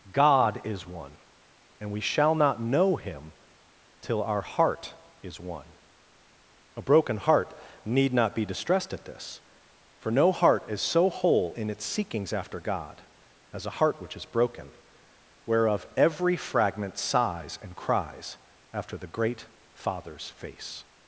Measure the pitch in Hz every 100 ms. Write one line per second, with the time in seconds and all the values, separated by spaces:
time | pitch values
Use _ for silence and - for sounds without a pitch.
0 | - 131 147 139 113 107 - 98 87 87
1 | 71 73 _ _ _ _ _ _ 104 104
2 | - - 151 156 147 117 117 139 190 156
3 | - 73 78 - - _ _ _ _ _
4 | - 110 104 104 95 - 160 76 - -
5 | - _ 92 - 90 80 76 78 _ _
6 | _ _ _ _ _ _ _ - 95 151
7 | 151 107 - 143 92 - - - 107 127
8 | 135 123 110 - 98 92 - 185 - -
9 | - 65 - - _ - _ _ _ _
10 | 113 120 170 175 165 110 - 104 - 170
11 | 185 - 180 123 87 98 107 104 - -
12 | 202 107 98 104 90 90 104 92 76 -
13 | - _ _ _ _ 101 104 - 151 -
14 | 90 - - 117 120 - 69 - _ -
15 | _ _ _ _ - 113 113 104 - -
16 | 160 160 180 175 - 127 104 104 101 -
17 | - 127 113 85 76 - 95 87 - 113
18 | 80 - - - _ _ _ 107 - 85
19 | 87 - 113 123 - - _ - - 92
20 | 82 78 - - - 80 - - - _